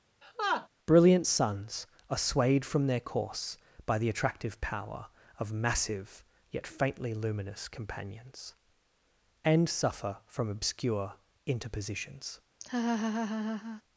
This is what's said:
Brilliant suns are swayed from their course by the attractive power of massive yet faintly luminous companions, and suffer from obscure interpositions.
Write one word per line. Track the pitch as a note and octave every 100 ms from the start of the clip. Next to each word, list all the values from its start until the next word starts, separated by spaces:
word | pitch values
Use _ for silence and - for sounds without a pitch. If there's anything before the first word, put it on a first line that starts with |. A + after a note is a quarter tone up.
| _ _ - - G#4 E4+ - _
Brilliant | - E3 F3 F3+
suns | - - A#2 G2+ G#2+ - - - _
are | C3+
swayed | - C#3+ B2 C#3
from | - D3+ C#3
their | B2
course | - A#2+ G2+ - - - _ -
by | - A2
the | A2+
attractive | G#2 C3+ - A#2 -
power | - G#2+ G#2 A2 - _ - -
of | G#2+
massive | G#2+ A#2 - - G2+ G2 - _ _ _
yet | C3 -
faintly | - C3+ - B2+
luminous | G#2+ A2 G#2 G2 G2+ -
companions, | - G#2+ - G2+ G#2+ B2+ - - _ _ _ _ _ _ _ _ _
and | D#3+ D#3+ E3+
suffer | - B2+ - G2+ G2 _
from | - A2+
obscure | G#2 - - B2+ G#2 F#2+ - _ _
interpositions. | - A#2+ A2 A2 G2 G2 - C#3 - - _ _ - B3 A#3 A3+ A3 A3 A3 A3 G#3+ A3 A3+ G#3+ _